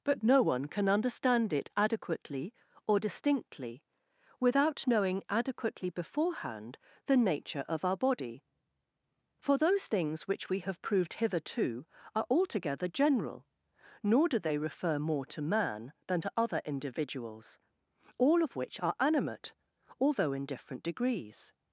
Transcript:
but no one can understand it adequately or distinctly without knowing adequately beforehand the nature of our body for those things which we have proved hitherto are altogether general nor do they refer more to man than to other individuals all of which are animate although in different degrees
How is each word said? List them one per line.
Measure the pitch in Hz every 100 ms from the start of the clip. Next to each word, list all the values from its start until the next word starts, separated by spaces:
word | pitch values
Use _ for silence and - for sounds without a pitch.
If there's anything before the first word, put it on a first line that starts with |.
but | - -
no | 220 269
one | 170 127
can | 147 - 196
understand | 208 240 - 254 240 220
it | 147 -
adequately | - 208 220 - 170 - 139 170 _ _ -
or | - 202
distinctly | 208 - 294 277 - - 123 123 _ _ _ _ _ _
without | 247 262 302 - -
knowing | 226 190 185 -
adequately | 208 240 - 226 - 180
beforehand | 175 170 - 339 320 139 110 110 - _ _
the | - 262
nature | 214 151 - 147 -
of | 160
our | 185
body | 185 262 254 123 120 _ _ _ _ _ _ _ _ _ _
for | -
those | 277 320 392
things | - 196 170 156 -
which | - -
we | 185
have | 185 180
proved | - 196 175 -
hitherto | 226 165 - - 160 117 - - -
are | 220 -
altogether | 294 370 214 165 139 180
general | - 294 262 135 98 _ _ _ _ - -
nor | 202 240 320
do | 226
they | 160 147
refer | 151 - 175 147
more | 156 151 131
to | -
man | 147 214 156 107 120 _ -
than | 175
to | 190 -
other | 226 160
individuals | - 139 135 123 147 135 117 110 - - _ _ _ _ - -
all | 262 339
of | 320
which | - 127 -
are | 170 -
animate | 269 311 151 113 - _ _ _ _ -
although | 277 269 156
in | 139
different | 139 131 - 131
degrees | 165 170 247 220 107 - - _ _